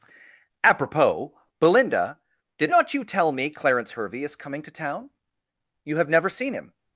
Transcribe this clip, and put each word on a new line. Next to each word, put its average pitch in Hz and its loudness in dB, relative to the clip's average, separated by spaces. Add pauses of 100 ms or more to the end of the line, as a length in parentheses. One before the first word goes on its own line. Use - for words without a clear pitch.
(640)
Apropos, 135 2 (260)
Belinda, 151 2 (380)
did - 0
not 330 2
you 277 -4
tell 185 0
me 135 -4
Clarence 127 0
Hervey 113 -8
is 143 -10
coming 143 -10
to 151 -16
town? 165 -8 (760)
You 151 -4
have 160 0
never 165 2
seen 254 -6
him. - -10 (220)